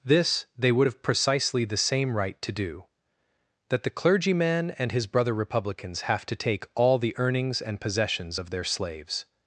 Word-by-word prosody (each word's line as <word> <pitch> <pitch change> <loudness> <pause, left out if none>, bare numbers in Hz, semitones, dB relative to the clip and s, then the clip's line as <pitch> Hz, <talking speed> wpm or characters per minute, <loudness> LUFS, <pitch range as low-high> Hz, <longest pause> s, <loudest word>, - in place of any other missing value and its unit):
This 155 +6 +4
they 125 +1 +4
would 135 +3 +5
have 125 - -2
precisely 130 -3 +2
the 105 -1 -4
same 135 +1 +2
right 95 -2 -3
to - - -4
do 100 -4 -6 0.8
that - - -1
the - - -1
clergyman 170 -2 +2
and 125 -2 0
his 120 -1 -1
brother 120 +3 +1
republicans 105 -5 -4
have - - -1
to - - -4
take - - -2
all 125 +2 +5
the 115 -2 -2
earnings 130 -1 0
and 105 -2 -7
possessions 100 -5 -1
of 90 -2 -9
their 90 -1 -5
slaves. 80 -3 -3
120 Hz, 175 wpm, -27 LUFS, 100-135 Hz, 0.8 s, would